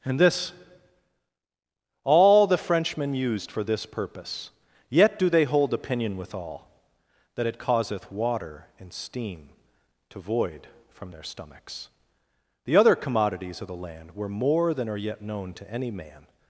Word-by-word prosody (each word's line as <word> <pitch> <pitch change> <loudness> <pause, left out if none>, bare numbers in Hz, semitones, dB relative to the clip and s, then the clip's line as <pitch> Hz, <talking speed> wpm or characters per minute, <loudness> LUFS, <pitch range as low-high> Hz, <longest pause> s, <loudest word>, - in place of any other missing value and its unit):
And 130 0 -3
this 180 0 +4 1.5
all 200 +8 +8
the 185 -1 +3
Frenchmen 165 -5 -1
used 125 -7 -3
for - - -5
this 110 0 -3
purpose; - - -8 0.4
yet 205 - +5
do 185 -1 +3
they 165 -2 +5
hold 145 0 +1
opinion 115 -6 -3
withal 95 -1 -10 0.7
that 120 - -2
it 115 - -5
causeth 115 -6 -2
water 100 -8 -4
and 90 -2 -18
steam 95 - -9 0.6
to - - -13
void 95 - -4 0.2
from 100 - -15
their 80 -3 -17
stomachs.' - - -12 0.8
The - - +2
other' - - +8
commodities 95 -7 -2
of - - -10
the 90 - -9
land' 80 -2 -13
were 105 0 -6
more 150 +11 +1
than 125 -6 -4
are 105 - -5
yet 105 +1 -7
known 100 -4 -8
to 100 +3 -16
any 120 +2 -5
man. 85 -8 -14
110 Hz, 150 wpm, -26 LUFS, 95-145 Hz, 1.5 s, all